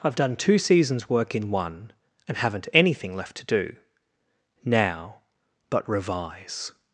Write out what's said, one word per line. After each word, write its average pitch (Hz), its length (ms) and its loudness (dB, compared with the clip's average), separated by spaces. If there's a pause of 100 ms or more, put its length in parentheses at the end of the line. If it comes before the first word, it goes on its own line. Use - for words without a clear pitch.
I've 147 120 0
done 131 200 0
two 202 220 4
seasons' 139 520 2
work 117 260 0
in 107 160 -2
one, 92 400 -4 (360)
and 123 100 -4
haven't 104 360 -2
anything 156 420 4
left - 220 -8
to - 80 -16
do, 101 300 0 (920)
now, 98 540 0 (500)
but - 200 -2
revise. 90 840 -6 (220)